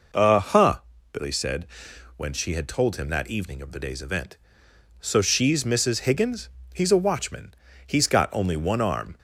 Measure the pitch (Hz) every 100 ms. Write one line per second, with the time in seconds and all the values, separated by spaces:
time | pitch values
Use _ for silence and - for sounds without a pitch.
0 | _ 98 107 107 95 208 175 - - -
1 | _ - 71 - 65 69 - - - -
2 | - - 76 69 - 82 78 - 127 87
3 | 71 80 - 110 90 67 69 - 67 65
4 | 69 90 - - _ _ _ _ _ -
5 | - 107 101 - 127 156 120 120 127 117
6 | 127 139 233 233 - - - - 180 190
7 | 196 165 - - 104 _ - - - 143
8 | 143 113 - 110 92 78 82 113 107 62
9 | 55 -